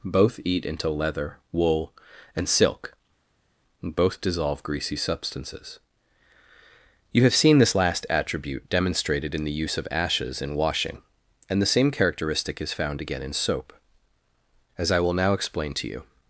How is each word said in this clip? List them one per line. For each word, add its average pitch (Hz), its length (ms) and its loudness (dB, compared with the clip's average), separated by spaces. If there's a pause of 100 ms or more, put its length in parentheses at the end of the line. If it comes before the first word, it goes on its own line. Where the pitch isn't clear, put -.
Both 95 400 4
eat 90 220 0
into 82 240 -4
leather, 76 480 -2 (140)
wool, 82 420 2 (420)
and 87 140 -2
silk; - 460 0 (880)
and 85 140 -6
both 90 240 2
dissolve 80 420 -2
greasy 73 360 -4
substances. - 840 -8 (1300)
You 120 100 8
have 127 120 6
seen 156 220 8
this 120 180 6
last 90 340 2
attribute 73 580 -2
demonstrated 82 680 0
in 76 120 -2
the 76 60 -2
use 76 260 -2
of 78 120 -6
ashes 78 520 -4
in 71 140 -4
washing; 76 460 -2 (460)
and 98 140 2
the 101 40 2
same 139 260 2
characteristic 80 680 -2
is 78 120 -6
found 73 280 -4
again 67 220 -6
in 73 100 -8
soap, - 400 -4 (1040)
as 87 140 -2
I 90 80 4
will 87 140 2
now 95 220 2
explain 78 400 -4
to - 120 -6
you. 52 160 -8 (260)